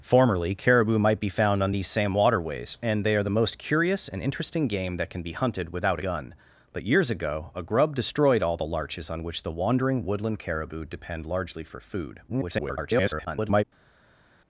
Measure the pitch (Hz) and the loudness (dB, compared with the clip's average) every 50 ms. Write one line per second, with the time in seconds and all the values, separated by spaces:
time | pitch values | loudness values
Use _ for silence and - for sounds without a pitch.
0 | - - 127 127 131 123 98 90 85 87 98 - - 127 127 120 110 110 113 110 | 2 6 6 6 8 6 4 2 2 0 -2 2 4 6 6 6 6 4 4 4
1 | 104 110 110 - 110 98 - - 107 104 101 98 98 98 98 98 92 - - 113 | 4 4 4 2 -2 -4 2 2 4 4 4 4 2 0 0 -2 -2 0 0 0
2 | 104 101 95 104 101 120 113 92 82 78 73 62 60 - - - - 117 107 107 | 0 2 4 4 4 4 4 2 -2 -4 -6 -6 -6 -8 -8 -4 -2 -2 -2 0
3 | 98 110 107 104 101 101 98 110 117 107 - - - - 151 156 170 175 196 190 | 2 2 2 2 2 2 2 2 2 0 -2 -8 -4 -2 0 0 2 0 0 -2
4 | - - - 98 - 131 - - 165 - - 170 151 117 104 95 92 90 90 85 | -2 -4 -4 -4 -4 -4 -4 -4 -6 -4 -2 -2 0 0 0 -2 -2 -4 -2 -4
5 | 85 - - 90 82 85 82 - 135 123 104 95 85 78 85 87 92 98 90 78 | -4 -4 -4 -8 -8 -6 -4 -2 -2 -2 0 -2 -6 -4 -4 -2 0 0 0 0
6 | 87 92 87 76 67 58 - - - - _ _ _ _ - 87 73 98 135 196 | -2 -4 -4 -4 -6 -10 -16 -20 -20 -20 _ _ _ _ -10 -8 -2 2 2 2
7 | 165 123 110 - 82 76 73 78 80 - - 92 85 - 104 123 151 156 143 135 | 2 2 -2 -2 -2 -4 -4 -4 -8 -8 -10 -10 -6 0 2 2 2 2 0 -4
8 | 113 - - - 147 139 127 107 90 85 85 82 78 76 85 78 76 71 - - | -4 -2 0 2 4 4 4 4 2 0 0 -2 -2 -4 -2 -4 -4 -6 -8 -8
9 | 78 - 82 80 80 82 82 - - 85 80 82 90 107 123 127 131 135 135 123 | -6 -6 -6 -6 -6 -6 -6 -6 -6 -6 -4 -2 0 2 2 2 2 0 0 -2
10 | 95 87 104 101 104 110 107 - - 92 82 78 78 73 80 80 78 76 - 76 | -2 -2 -4 -2 -2 -4 -4 -4 -4 -4 -4 -4 -4 -6 -8 -10 -8 -10 -10 -12
11 | - - 85 80 76 78 90 92 92 87 - 82 80 - - 64 - - - 98 | -10 -10 -8 -8 -6 -4 -4 -4 -4 -4 -8 -12 -12 -12 -14 -18 -14 -8 -6 -6
12 | 78 62 52 - - - 107 131 110 85 - 110 71 67 - - 76 - 110 123 | -6 -6 -10 -16 -10 -6 -4 -4 -4 -2 -4 -4 -4 -2 -4 -6 -2 0 2 2
13 | - - - 76 - 82 78 69 107 101 98 104 104 _ _ _ _ _ _ _ | 2 2 -2 -4 -4 -4 -4 -4 0 2 2 2 2 _ _ _ _ _ _ _
14 | _ _ _ _ _ _ _ _ _ | _ _ _ _ _ _ _ _ _